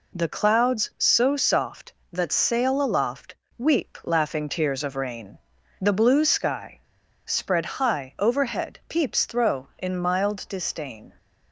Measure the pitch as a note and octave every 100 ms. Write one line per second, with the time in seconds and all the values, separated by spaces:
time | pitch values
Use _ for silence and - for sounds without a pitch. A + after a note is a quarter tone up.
0 | _ E3+ E3+ - G#3 A3 B3 A#3 - _
1 | - - B3+ C#4 - D#3+ B2 - - _
2 | _ F3 F3 - - A#3 B3+ C4+ C#4 E3
3 | C3 C3+ - - _ - C4 C4 - -
4 | - E3 D3+ D#3 D3+ - D3 C3 C#3+ C3+
5 | C3 A#2 G2 - _ _ _ _ F#3+ F#3+
6 | A#3 C#4 D4+ - D#3 B2 G2+ - _ _
7 | _ _ - - - F3 E3 - C4 D#3
8 | C3 - G#3 B3 B3+ G#3 A#2 - _ E4
9 | D#4 - - A#3 A3+ C3+ C3+ - F#3 F#3
10 | F3+ F#3 G3+ G3+ - F#3+ E3+ - C#3+ A2
11 | A2+ - _ _ _